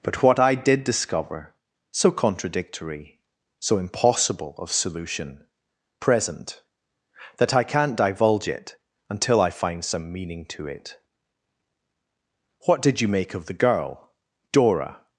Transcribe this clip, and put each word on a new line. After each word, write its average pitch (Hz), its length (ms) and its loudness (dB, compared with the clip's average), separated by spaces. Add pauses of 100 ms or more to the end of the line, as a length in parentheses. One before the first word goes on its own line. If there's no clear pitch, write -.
"But - 200 -2
what 127 160 6
I 131 160 4
did 135 280 2
discover 80 680 -4 (380)
so - 180 2
contradictory, 82 1080 -4 (400)
so - 180 0
impossible 90 800 0
of 85 140 -10
solution, 82 760 -6 (540)
present, - 600 -2 (760)
that 120 160 2
I 123 100 4
can't 147 320 0
divulge 104 520 2
it - 280 -10 (340)
until 107 300 2
I 90 100 2
find 85 340 -4
some 82 280 -6
meaning 85 340 -10
to - 200 -12
it. - 320 -12 (1700)
What 156 160 4
did 131 200 4
you 110 60 2
make 95 260 -2
of 87 120 -8
the 92 80 -10
girl, 87 580 0 (400)
Dora?" 101 480 2 (180)